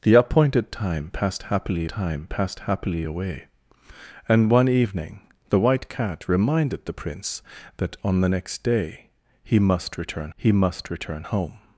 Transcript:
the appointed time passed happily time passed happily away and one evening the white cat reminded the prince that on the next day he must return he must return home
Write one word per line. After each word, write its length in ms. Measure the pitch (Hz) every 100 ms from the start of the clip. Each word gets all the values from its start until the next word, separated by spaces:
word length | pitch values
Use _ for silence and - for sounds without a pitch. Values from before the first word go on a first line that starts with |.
the 120 | 110
appointed 560 | 117 123 160 151 131 113
time 400 | - 101 80 78
passed 320 | - 98 -
happily 420 | - 101 - 87 82
time 400 | 110 90 76 78
passed 320 | - 95 -
happily 420 | - 98 - 85
away 460 | 80 82 95 71 - _ _ _ - - - - -
and 240 | 113 110
one 160 | 120 127
evening 540 | 127 117 95 78 - _ _ _
the 80 | 101
white 300 | 117 131 -
cat 400 | - 110 80 -
reminded 580 | 90 110 160 143 98 -
the 80 |
prince 480 | - 82 76 - - - - - -
that 180 | 85 -
on 160 | 101 92
the 80 | 92
next 340 | 92 - -
day 480 | 120 120 80 - _ _ _ _
he 160 | - 110
must 400 | 98 90 - -
return 320 | 80 - 78
he 160 | - 113
must 400 | 101 92 - -
return 320 | 85 - 78
home 380 | - 104 82 - _